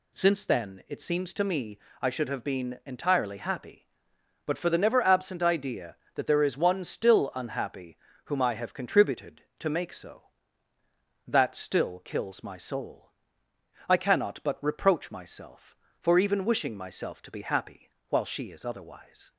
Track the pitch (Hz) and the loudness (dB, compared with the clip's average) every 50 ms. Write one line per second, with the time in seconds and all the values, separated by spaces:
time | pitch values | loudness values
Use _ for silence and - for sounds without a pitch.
0 | _ _ _ - - 196 202 - - - 151 123 107 98 98 98 - _ 147 151 | _ _ _ 2 4 4 4 4 2 2 2 2 2 -4 -10 -16 -10 _ -4 -4
1 | - - 170 175 185 175 - - 202 202 180 143 117 107 104 _ _ - - _ | -2 0 0 -2 -2 -4 -2 -2 -2 0 0 -2 -4 -6 -10 _ _ -20 -10 _
2 | - 131 127 - 151 131 143 127 - 143 135 131 127 123 123 - _ 131 131 - | -2 -2 0 0 -2 -2 -2 -4 -2 -2 -2 -2 -2 -4 -6 -8 _ -12 -10 -2
3 | - 180 185 156 110 98 101 95 - 185 185 - - 80 - - _ _ _ _ | 2 2 2 2 2 -2 -6 -8 -4 -6 -6 -6 -6 -16 -18 -18 _ _ _ _
4 | _ _ _ _ _ _ _ _ _ - 143 - - 175 156 165 190 220 233 254 | _ _ _ _ _ _ _ _ _ -4 -4 0 2 2 2 4 4 4 4 4
5 | 202 190 190 180 - - 190 165 175 170 175 151 139 135 120 98 87 82 - _ | 4 4 4 4 2 -4 -4 0 2 2 2 0 -2 -4 -6 -6 -8 -12 -16 _
6 | _ _ _ - 131 - 151 147 147 143 - 135 165 175 185 190 180 - - - | _ _ _ -6 0 2 4 4 4 2 2 2 2 2 2 2 -2 -4 -4 2
7 | - 233 233 196 143 135 - 131 123 113 - 127 110 98 - 95 90 85 78 _ | 6 6 6 6 4 0 -4 -6 -8 -6 -4 -4 -4 -4 -6 -12 -14 -14 -18 _
8 | _ _ _ _ _ - 147 135 131 123 113 107 120 110 - - 127 - - 208 | _ _ _ _ _ -4 0 0 2 0 0 -2 -6 -8 -6 -10 -10 4 6 6
9 | 208 151 123 - 104 85 78 - _ _ _ _ - 156 147 170 180 175 - - | 6 6 2 -6 -8 -18 -18 -20 _ _ _ _ -4 -2 -2 -2 -4 -4 -8 -10
10 | - 82 - - _ _ _ _ _ _ _ _ _ _ _ _ _ _ _ _ | -10 -10 -14 -18 _ _ _ _ _ _ _ _ _ _ _ _ _ _ _ _
11 | _ _ _ _ _ - 117 139 131 127 - - - - - 180 135 95 90 90 | _ _ _ _ _ 2 4 4 4 4 0 -6 -4 0 2 2 2 0 -4 -10
12 | _ - - 135 107 95 95 - - 104 95 90 - - 139 135 120 87 71 - | _ -4 -4 -4 -2 -2 -8 -8 -8 -10 -6 -4 -4 -4 -2 -4 -6 -8 -12 -18
13 | - _ _ _ _ _ _ _ _ _ _ _ _ _ _ - - - 185 180 | -20 _ _ _ _ _ _ _ _ _ _ _ _ _ _ -18 2 2 2 2
14 | - 202 190 143 117 101 - - _ 147 135 - - 147 147 - - 196 180 - | 4 2 2 2 2 -4 -6 -4 _ -4 -4 0 -2 -4 -4 4 4 4 4 4
15 | - - 110 92 87 - - - 90 67 62 - - - _ _ _ _ _ _ | -2 -12 -12 -12 -10 -8 -10 -10 -10 -14 -18 -20 -20 -20 _ _ _ _ _ _
16 | - 127 170 175 202 190 202 202 185 208 233 - - 131 110 98 92 92 92 - | 2 4 4 4 4 2 0 0 0 0 0 0 0 -4 -6 -6 -8 -8 -6 -6
17 | 120 95 87 - - - - 104 - - 151 131 - - - - - _ _ _ | -6 -6 -8 -12 -16 -12 -10 -10 -4 -2 -2 -2 -2 -4 -20 -20 -20 _ _ _
18 | _ _ - 127 107 - - - 127 98 85 78 - 120 117 104 85 80 71 - | _ _ 0 2 2 0 -4 -4 -6 -8 -10 -8 -8 -6 -6 -8 -10 -14 -16 -16
19 | - - - - - - _ | -20 -16 -14 -14 -14 -12 _